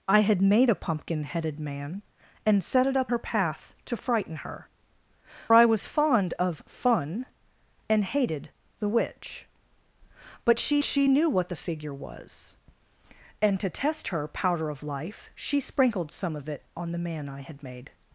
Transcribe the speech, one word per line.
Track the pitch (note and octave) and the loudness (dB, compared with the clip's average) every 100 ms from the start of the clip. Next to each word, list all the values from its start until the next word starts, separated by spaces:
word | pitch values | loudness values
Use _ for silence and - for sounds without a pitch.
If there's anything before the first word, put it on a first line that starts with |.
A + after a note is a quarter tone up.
| - | 4
I | G#3+ | 4
had | G#3 F#3+ | 4 4
made | G3 G#3 B3 | 4 6 4
a | |
pumpkin | F#3+ - D#3 - D#3+ | 2 -2 -4 -4 -6
headed | C#3+ E3+ D#3 D3+ | -4 -4 -4 -6
man | D3+ C#3 C#3+ F#3+ _ _ _ _ | -8 -6 -8 -10 _ _ _ _
and | - G3+ | 2 2
set | - B3+ C4 | 2 2 4
it | C4 | 0
up | B3+ | 0
her | A#3+ | -4
path | - G#3+ E3+ D3+ - _ - | -2 -2 -2 -4 -16 _ -8
to | A3+ | -6
frighten | - A3+ - D#3+ | 0 -2 -2 -8
her, | D3 C#3 - _ _ _ _ _ _ - - | -10 -12 -16 _ _ _ _ _ _ -20 6
I | A3+ | 8
was | A#3 A3 - | 8 4 0
fond | - D4+ A#3 F#3 - | 0 4 4 2 0
of | F#3 D#3+ - | 0 -2 -12
fun | - B3 G#3+ C#3+ G3 B3+ _ _ _ _ _ _ | -2 2 2 0 -6 -8 _ _ _ _ _ _
and | G#3+ | 0
hated | G3 C#4+ A#3+ D3+ - _ _ _ | 2 0 0 -2 -8 _ _ _
the | G#3 | 0
Witch. | A3 E3 - - - - _ _ _ _ _ - - - - | 0 0 -6 -16 -16 -20 _ _ _ _ _ -20 -20 -20 -2
But | - - | 2 2
she | - D4 | 2 0
she | - C#4 C#4 | 2 2 4
knew | C4+ E4 | 4 4
what | G3 F3 | 0 -2
the | D#3 | -4
figure | - D#3 D3+ | -4 -6 -6
was | C#3 C3+ - - - - - _ _ _ _ _ - - _ | -8 -10 -12 -14 -14 -16 -18 _ _ _ _ _ -20 -20 _
and | G#3+ G3 | 0 2
to | F#3+ | -4
test | - C4 - - | -2 -2 -2 -4
her | E3+ D3 | -4 -6
Powder | - F#3 E3+ D#3 | -2 -2 0 -2
of | C#3+ | -4
Life | D3 C#3 E3+ - - - | -6 -6 -8 -10 -18 -10
she | - C#4+ | -2 -2
sprinkled | - - B3+ G3+ D#3 | -2 2 2 2 -6
some | - F3 D3+ | -4 -4 -4
of | C#3+ | -6
it | D3 _ - | -8 _ -8
on | E3+ | -6
the | E3+ | -4
man | E3+ D#3+ C#3+ | -4 -6 -6
I | C#3 | -10
had | C3+ C#3 | -12 -12
made. | C3 B2+ B2+ _ _ | -12 -12 -14 _ _